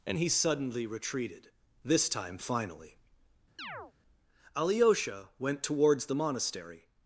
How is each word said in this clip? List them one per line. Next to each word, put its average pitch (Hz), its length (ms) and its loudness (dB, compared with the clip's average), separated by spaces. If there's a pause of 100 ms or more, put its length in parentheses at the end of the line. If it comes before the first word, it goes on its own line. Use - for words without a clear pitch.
And 190 120 -2
he 170 120 0
suddenly 131 580 0
retreated, 110 640 -6 (320)
this 160 240 2
time 92 300 -6
finally. 87 580 -6 (1600)
Alyosha 175 800 4
went 139 240 -2
towards 147 440 4
the 135 100 0
monastery. 104 760 -4 (180)